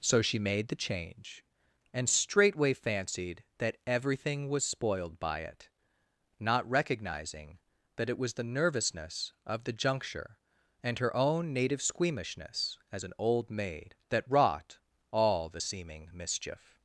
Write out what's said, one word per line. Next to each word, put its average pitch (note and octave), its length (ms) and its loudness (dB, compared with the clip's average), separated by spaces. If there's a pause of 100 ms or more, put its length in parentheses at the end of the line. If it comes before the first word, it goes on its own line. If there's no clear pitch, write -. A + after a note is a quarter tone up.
So A#2 200 4
she A2 160 0
made G2+ 300 0
the - 140 -4
change, - 600 -8 (480)
and B2+ 160 0
straightway G3 640 6
fancied F#2 720 -2 (140)
that A2+ 180 -2 (100)
everything C#3 600 0
was C#3 160 0
spoiled F#2 560 -2
by D#2 200 -2
it; - 280 -10 (720)
not A2+ 300 2
recognizing F2 920 -2 (380)
that A2+ 100 0
it A#2+ 100 -2
was B2 180 -2
the A#2+ 160 -4
nervousness B2 840 -2 (120)
of A2+ 200 -4
the A#2+ 80 -2
juncture, - 640 -2 (440)
and A#2+ 180 -2
her B2 140 2
own D3+ 380 2
native C3 300 2
squeamishness - 960 -2 (160)
as F#2+ 100 -6
an F#2 140 -8
old A#2 320 2
maid, G2 440 -6 (140)
that A#2+ 220 0
wrought B2 480 4 (340)
all G2+ 380 4
the E2 120 -8
seeming E2 520 -8
mischief. - 640 -8 (100)